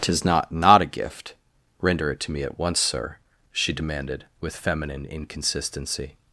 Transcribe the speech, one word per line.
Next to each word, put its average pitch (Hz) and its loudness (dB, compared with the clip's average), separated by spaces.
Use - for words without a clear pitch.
"'Tis 82 0
not 85 2
not 90 8
a 80 2
gift; - -8
render 85 2
it 69 -4
to - -6
me 73 -4
at - -6
once, 87 0
sir," - -2
she - -2
demanded 71 -4
with 80 -6
feminine 76 -4
inconsistency. 73 -6